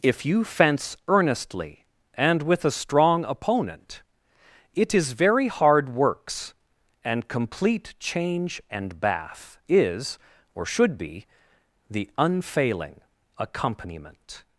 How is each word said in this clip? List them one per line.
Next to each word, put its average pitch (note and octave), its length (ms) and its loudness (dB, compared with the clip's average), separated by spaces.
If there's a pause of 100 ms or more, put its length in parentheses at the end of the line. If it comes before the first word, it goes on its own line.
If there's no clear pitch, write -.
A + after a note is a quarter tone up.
If B2+ 220 2
you G3+ 180 0
fence - 540 0 (100)
earnestly B2+ 760 0 (300)
and D#3+ 260 2
with E3 240 0
a D3 60 4
strong D#3+ 520 2
opponent, C3 760 -4 (720)
it G#3+ 220 0
is D#3 160 2
very G#3+ 360 2
hard D3 460 4
works, - 640 -2 (480)
and A#2 240 -2
complete F#3 720 -2
change F3 680 -4
and G2 320 -8
bath E2+ 680 -4
is, B2 500 0 (360)
or F2+ 100 -8
should F#3 340 0
be, E2 280 -12 (640)
the G#2 280 -4
unfailing C3+ 840 0 (360)
accompaniment. F2 1080 -8 (140)